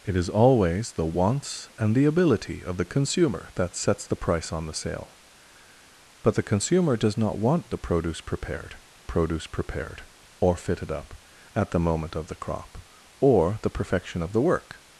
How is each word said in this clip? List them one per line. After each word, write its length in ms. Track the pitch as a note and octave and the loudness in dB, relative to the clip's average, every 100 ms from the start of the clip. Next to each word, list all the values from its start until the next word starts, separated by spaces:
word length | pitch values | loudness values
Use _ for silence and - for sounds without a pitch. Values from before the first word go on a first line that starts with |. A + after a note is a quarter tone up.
It 120 | - | 0
is 140 | F#2 E2+ | 0 2
always 640 | G#2 B2 B2+ F2+ F2 A#2 | 6 6 6 4 0 -4
the 120 | - | -4
wants 640 | D#2+ F2 F#2 C#3 - - - - | -2 2 2 0 -6 -14 -16 -2
and 180 | G#2+ | 2
the 100 | A2+ | 4
ability 580 | D3 D#3+ F3 G#2+ - D#2+ | 4 4 4 2 0 -8
of 140 | - F2+ | -8 -4
the 80 | |
consumer 640 | F2+ C#3+ C#3 - D#3+ D#2+ - | -2 0 0 2 2 0 -8
that 200 | - F2+ | -4 -4
sets 320 | - - G2+ - | -2 -2 -2 -2
the 80 | |
price 380 | - - E2+ - | -4 0 0 -2
on 140 | E2 D#2+ | -6 -6
the 60 | |
sale; 440 | D#2 - D#2+ - - - - - - - - - - - - | -8 -8 -8 -12 -20 -20 -20 -20 -20 -20 -20 -20 -20 -20 0
but 120 | A#2 | 2
the 80 | G#2 | 2
consumer 520 | - G2+ - F3+ E3+ | 0 0 2 2 2
does 220 | A#2 A2 G#2+ | 2 2 2
not 200 | G#2+ - | -2 0
want 320 | A2 E3+ - | 0 0 -2
the 80 | F2 | -8
produce 440 | - E2+ E2 D#2+ | -2 0 0 -6
prepared 560 | - - - - - - - - | -8 -8 -6 -8 -10 -18 -20 -18
produce 440 | - E2+ E2 D#2+ - | -4 0 0 -2 -6
prepared 580 | - - - - - - - - - | -8 -6 -8 -8 -12 -20 -20 -20 0
or 160 | F2+ E2+ | 0 0
fitted 360 | - F2 D#2 | -4 -4 -4
up 280 | D2 - - - - - A2+ | -8 -10 -18 -20 -20 -6 -4
at 160 | G2 | 0
the 80 | F2 | 2
moment 340 | E2+ D#2+ D#2 | 2 0 -4
of 140 | E2 D#2 | -8 -10
the 80 | - | -10
crop, 420 | - D#2 - - - - - - | -8 -8 -10 -18 -20 -20 -20 2
or 380 | C#3 A2 E2 A2 | 6 6 4 0
the 80 | - | -4
perfection 520 | - A2+ F#2 - F2 | -4 -2 -2 -2 -6
of 120 | E2+ | -2
the 80 | A2 | 0
work. 420 | D#3 - - - - | 2 0 -4 -20 -20